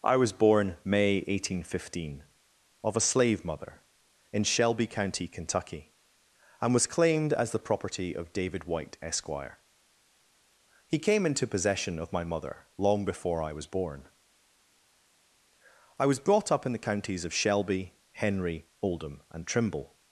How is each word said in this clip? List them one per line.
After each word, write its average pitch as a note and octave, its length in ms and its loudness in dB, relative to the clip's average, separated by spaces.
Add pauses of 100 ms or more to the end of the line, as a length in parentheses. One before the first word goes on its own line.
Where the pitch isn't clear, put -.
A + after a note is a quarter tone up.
I B2 140 4
was B2 160 4
born G#2 500 6
May G2+ 440 4
eighteen F#2+ 340 -2
fifteen, D#2+ 600 -8 (600)
of A2 140 -2
a G#2+ 100 2
slave A#2+ 380 2
mother, - 380 -10 (500)
in G#2 100 2
Shelby A2+ 440 2
County, F#2+ 400 -4
Kentucky, - 680 -6 (680)
and A#2+ 140 2
was A#2+ 140 4
claimed D#3 460 2
as A#2+ 180 0
the - 160 -4
property F#2+ 480 -4
of E2+ 180 -8
David F#2 300 -2
White E2 400 -4
Esquire. D2+ 560 -6 (1300)
He E3 100 0
came G#3 300 2
into C#3+ 180 0
possession F#2+ 540 -2
of E2 120 -6
my F2 120 -2
mother D#2+ 420 -8 (140)
long G2+ 260 4
before F2 380 -2
I D2+ 100 -4
was D2+ 140 -10
born. D#2 420 -6 (1900)
I C3+ 80 2
was C#3 140 4
brought G3+ 320 2
up C#3+ 140 0
in B2 80 0
the - 120 -6
Counties G2+ 400 -2
of E2+ 80 -6
Shelby, G2 680 0 (120)
Henry, F#2 560 -2 (160)
Oldham, D#2 480 -4
and E2 160 -10
Trimble. F#2 480 -2 (160)